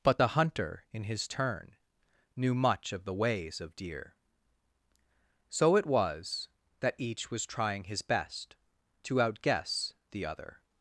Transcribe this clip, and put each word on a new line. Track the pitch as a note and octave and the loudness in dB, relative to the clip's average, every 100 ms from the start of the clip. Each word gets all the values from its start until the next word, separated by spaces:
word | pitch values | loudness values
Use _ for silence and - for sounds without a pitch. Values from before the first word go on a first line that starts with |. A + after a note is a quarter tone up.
But | - C3 | 4 6
the | A#2+ | 4
hunter | D3+ D#3+ - D#2+ F2 _ | 4 2 0 -4 -6 _
in | A2 | -8
his | G#2 A2 - | -4 -4 -6
turn | - C3 G2+ - _ _ _ _ _ _ | -2 -2 -2 -12 _ _ _ _ _ _
knew | - B2+ | -2 0
much | B2 B2+ G2 - | 4 4 2 -2
of | G2 | -6
the | F#2+ | -6
ways | F#2+ A#2 G#2 D#2+ - | 0 0 0 -4 -10
of | E2 | -12
Deer. | - F#2 D2 - _ _ _ _ _ _ _ _ _ _ _ _ _ _ | -10 -8 -8 -12 _ _ _ _ _ _ _ _ _ _ _ _ _ _
So | - D#3+ | 4 6
it | G3+ D#3+ | 6 4
was | B2+ F#2 D2+ - - - _ _ _ | 2 2 -2 -8 -8 -10 _ _ _
that | B2+ - | -2 -2
each | A#2 A2+ - | -6 -6 -6
was | A#2 | -6
trying | - - G#2+ G2+ | -6 -2 -2 -2
his | F#2+ G#2 | -6 -8
best | - A2+ E2 - - - _ _ _ _ | 0 0 0 -12 -16 -20 _ _ _ _
to | - B2+ | -2 2
outguess | A#2 G#2+ D3 G2 - - - _ _ | 2 2 0 0 -2 -6 -6 _ _
the | G#2 | -6
other. | D#2+ D#2 - - _ _ | -6 -6 -12 -18 _ _